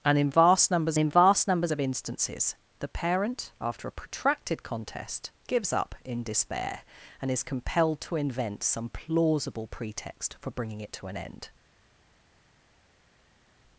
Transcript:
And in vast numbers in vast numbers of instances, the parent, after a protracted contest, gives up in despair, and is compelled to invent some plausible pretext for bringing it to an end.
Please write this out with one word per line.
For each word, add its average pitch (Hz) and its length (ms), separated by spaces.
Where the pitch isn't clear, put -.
And 147 140
in 143 140
vast 170 400
numbers 160 260
in 151 140
vast 185 380
numbers 170 240
of 160 100
instances, - 760
the 147 80
parent, 190 720
after 117 260
a 120 60
protracted - 720
contest, - 680
gives 233 260
up - 220
in 120 200
despair, - 560
and 131 80
is 127 140
compelled 156 560
to - 160
invent 123 480
some 117 260
plausible 156 800
pretext - 720
for 131 100
bringing 110 300
it 104 140
to - 120
an 95 100
end. - 340